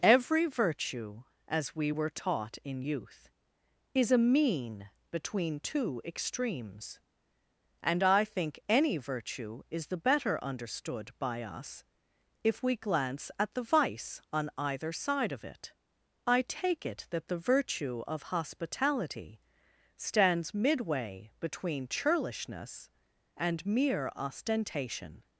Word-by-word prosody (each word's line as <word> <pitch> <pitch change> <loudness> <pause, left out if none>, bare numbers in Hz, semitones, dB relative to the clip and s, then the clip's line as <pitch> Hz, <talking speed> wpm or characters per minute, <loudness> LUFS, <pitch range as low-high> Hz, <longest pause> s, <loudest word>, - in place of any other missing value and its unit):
Every 265 +8 +8
virtue, 130 - -1 0.2
as 160 -1 -1
we 150 -1 +1
were 155 +1 0
taught 150 - -3
in 135 -2 -5
youth, 145 +2 -6 0.7
is 255 -1 +5
a 250 - +9
mean 175 - +3 0.2
between 170 -1 -2
two 205 - -2
extremes; 160 - -4 0.8
and 170 +4 +3
I 195 +3 +7
think 180 -8 -3
any 265 - +5
virtue 120 -3 -6
is 165 -1 -4
the 185 - -3
better 265 - +3
understood 120 -3 -6
by 120 -3 -2
us 110 - -10 0.6
if 225 +3 +2
we 255 0 +2
glance 155 - -1
at 210 - +1
the 250 - -1
vice 300 +4 +2
on 155 -1 0
either 145 +2 -2
side 285 - 0
of - - -8
it. - - -12 0.5
I 245 +1 +6
take 355 +6 -1
it - - -6
that 165 -2 -4
the 180 - -1
virtue 165 - +1
of 155 -2 -5
hospitality 180 - -2 0.6
stands 180 -6 +4
midway 155 - 0
between 155 -4 -3
churlishness 310 - -1 0.4
and 170 -1 -1
mere 255 +7 +2
ostentation. 140 - -3
165 Hz, 120 wpm, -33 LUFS, -, 0.8 s, a